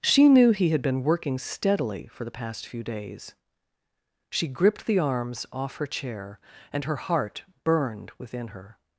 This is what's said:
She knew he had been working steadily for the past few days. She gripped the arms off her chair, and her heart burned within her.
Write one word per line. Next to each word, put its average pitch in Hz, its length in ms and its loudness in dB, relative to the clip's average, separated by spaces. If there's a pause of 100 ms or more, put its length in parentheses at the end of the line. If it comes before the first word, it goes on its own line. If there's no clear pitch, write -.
She 285 240 6
knew 254 240 10
he 196 180 2
had 156 120 2
been 131 220 0
working 143 340 0
steadily 131 680 -2
for - 180 -10
the 113 60 -6
past 113 360 -10
few 117 160 -8
days. 104 520 -10 (920)
She - 180 -4
gripped 175 380 2
the 208 140 2
arms 123 520 -2
off 135 260 -8
her 143 100 -4
chair, 104 520 -10 (340)
and 139 120 -4
her 151 120 -4
heart 131 460 -2 (200)
burned 120 540 0
within 120 320 -8
her. 101 320 -16 (180)